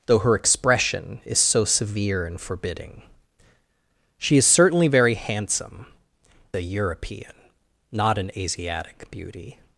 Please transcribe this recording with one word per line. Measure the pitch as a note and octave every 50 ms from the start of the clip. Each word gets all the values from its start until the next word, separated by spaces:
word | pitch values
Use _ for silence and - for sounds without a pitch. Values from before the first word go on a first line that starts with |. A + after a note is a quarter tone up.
| _
Though | - A#2+ G#2+
her | - A#2+ A2
expression | G2 - - - - - B2+ B2 A2+ - - - - - F#2+ G2 - _
is | A2+ A2+ -
so | - - - A#2 G#2+
severe | - - - A#2 G#2 G#2 G#2+ G#2 G2+ G2 F#2 F2
and | E2 E2+ -
forbidding, | - - F#2+ F#2 - F2+ E2 - D#2+ D#2 D#2 - - _ _ _ _ _ _ _ _ _ _ _ _ _ _ _ _ _ _ _ _ _ _
she | _ - - D3+
is | C#3 B2+
certainly | - - - F3 F#3 D#3+ E3+ E3+
very | D3+ C3+ B2+ A#2+ A#2+ A2+
handsome, | - - - A2 G#2 G#2 - - - - - - - - - - _ _ _ _ _ _ _ _ _ _ _ -
a | F#2+ F2
European, | F2+ G2 G2+ G#2 F2+ D#2+ - - - G2+ - - - - _ _ _ _ _ _ _ _ _ _ _
not | - G#2 G#2 A2 G#2+
an | G2+ F#2 F#2+ -
Asiatic, | G2+ F2+ E2+ - - F2 E2+ E2+ E2 D#2+ - - _ - _
beauty. | - F#2+ F2+ F2+ F2 F2+ E2+ B2 - _ _ _ _